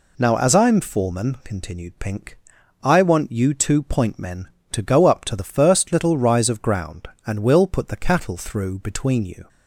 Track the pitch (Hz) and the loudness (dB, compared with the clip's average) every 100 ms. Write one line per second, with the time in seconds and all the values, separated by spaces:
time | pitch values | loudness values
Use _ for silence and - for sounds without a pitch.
0 | _ - 120 113 127 175 240 214 - 107 | _ -2 0 2 4 4 4 2 0 -4
1 | 92 90 120 127 - 101 - 87 87 _ | -4 -4 -6 -6 -10 -10 -10 -12 -12 _
2 | 101 98 - - _ _ _ _ 131 170 | -8 -8 -10 -20 _ _ _ _ 2 4
3 | 185 160 147 117 131 143 - 147 143 - | 4 2 0 -2 -2 0 0 0 0 -2
4 | 113 - 90 90 98 _ _ - 98 135 | -2 -4 -12 -10 -14 _ _ -8 2 4
5 | 175 - - 101 - - 151 185 - 165 | 6 4 -2 -8 -6 2 4 2 0 0
6 | 170 156 120 117 113 113 - 98 76 78 | 0 0 2 2 0 -2 -2 -2 -6 -14
7 | - _ - 107 107 160 190 - - - | -20 _ -8 -2 2 4 4 -2 -4 -2
8 | - 180 - 87 - 104 95 95 107 - | 0 0 -2 -10 -8 -6 -6 -6 -8 -4
9 | 135 123 92 90 - _ | -2 -2 -4 -10 -20 _